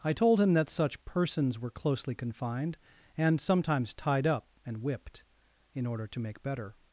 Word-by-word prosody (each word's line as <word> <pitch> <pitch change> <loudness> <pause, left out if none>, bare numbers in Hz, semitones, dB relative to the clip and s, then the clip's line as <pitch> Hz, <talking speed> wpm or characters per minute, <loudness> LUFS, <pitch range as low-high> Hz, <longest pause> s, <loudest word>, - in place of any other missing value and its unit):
I 155 0 +2
told 230 +5 +6
him 200 -3 +6
that 160 -3 +4
such 155 -5 -1
persons 150 - 0
were 120 0 -6
closely 135 -2 -2
confined, 125 +6 -4 0.4
and 160 -1 +4
sometimes 155 - +2
tied 140 -2 0
up 150 -9 +2 0.2
and 110 -2 -7
whipped, 135 -2 -6 0.5
in 130 -2 -3
order 115 -2 -4
to 115 - -9
make 110 -2 -7
better. 120 -7 -6
135 Hz, 175 wpm, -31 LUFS, 120-160 Hz, 0.5 s, told